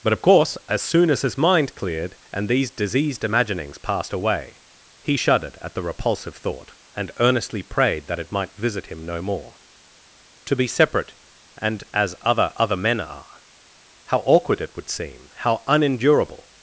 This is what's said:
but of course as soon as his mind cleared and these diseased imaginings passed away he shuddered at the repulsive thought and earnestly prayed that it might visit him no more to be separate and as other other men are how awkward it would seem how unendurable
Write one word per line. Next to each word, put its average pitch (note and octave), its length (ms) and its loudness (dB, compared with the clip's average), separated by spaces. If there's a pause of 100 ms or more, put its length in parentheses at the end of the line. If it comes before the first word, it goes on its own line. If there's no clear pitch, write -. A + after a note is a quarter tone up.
but A2 100 2
of G#2 80 -2
course E3+ 360 6 (100)
as - 140 -2
soon E3+ 280 4
as C3+ 120 2
his B2+ 160 -2
mind D#3 380 2
cleared E2+ 420 -4 (160)
and G2+ 160 -4
these B2+ 220 0
diseased B2 520 -2
imaginings G#2 540 -2
passed G2 360 -4
away F#2 460 -2 (420)
he C#3+ 160 -2
shuddered A2+ 460 0
at E2+ 140 -10
the F#2 80 -4
repulsive F2 520 -4
thought - 400 -8 (220)
and G2 240 -6
earnestly A#2+ 420 0
prayed F#2 440 0
that E2+ 120 -2
it E2+ 140 -8
might G2 240 -4
visit G2+ 300 -4
him D#2+ 180 -10
no E2+ 160 -4
more F2+ 360 -6 (920)
to C3+ 100 2
be B2+ 100 2
separate - 480 0 (420)
and A2 260 -2 (100)
as G2+ 280 0
other A2 340 2
other G#2 220 0
men A2 240 0
are D2 260 -12 (760)
how B2+ 140 0
awkward C3 420 4
it - 160 -8
would - 120 -10
seem C2 460 -10
how A2+ 320 0
unendurable C#3 840 2 (140)